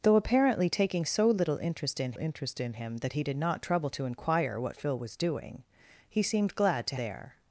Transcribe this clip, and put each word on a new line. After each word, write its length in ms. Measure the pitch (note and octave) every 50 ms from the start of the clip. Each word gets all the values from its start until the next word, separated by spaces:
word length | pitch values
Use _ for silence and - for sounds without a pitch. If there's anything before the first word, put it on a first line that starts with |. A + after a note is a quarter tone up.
| -
Though 120 | G#3+ G#3+
apparently 540 | G#3+ G#3+ - A#3+ C4 C4+ C4+ A#3 - F3+ F3
taking 360 | - - G3 F#3+ - F3 E3
so 220 | - - - G#3+
little 300 | A#3 A#3 F#3+ F3+ D#3+ D3
interest 420 | - - E3+ D#3+ - D3+ C3+ - -
in 140 | C3+ B2+ A#2
interest 440 | - A#2 D#3 - - C3+ - - -
in 140 | B2+ A#2+ A2+
him 240 | A#2 A#2+ A2+ A#2
that 160 | A#2 B2+ B2+ -
he 100 | D3 C#3+
did 140 | C#3+ C3+
not 240 | C#3 D#3+ E3+ D#3+ -
trouble 280 | - - F3 F3 D#3 C#3
to 140 | - - C3+
inquire 540 | B2+ A#2+ - - - D#3+ E3+ D#3 B2 G#2+ G#2+
what 180 | B2 - -
Phil 200 | - - D3 C3+
was 180 | A#2+ A#2+ A2+ -
doing, 480 | - E3+ E3+ D3 F#2+ - - - - - _ _ _ - - - - _
he 140 | _ - G#3+
seemed 340 | G3+ - - G#3 G#3 G3 -
glad 300 | - G3+ F#3+ D3+ B2 A#2
to 80 | - C#3
there. 420 | B2+ A#2+ G#2+ F#2+ - - C3+ - _ _ _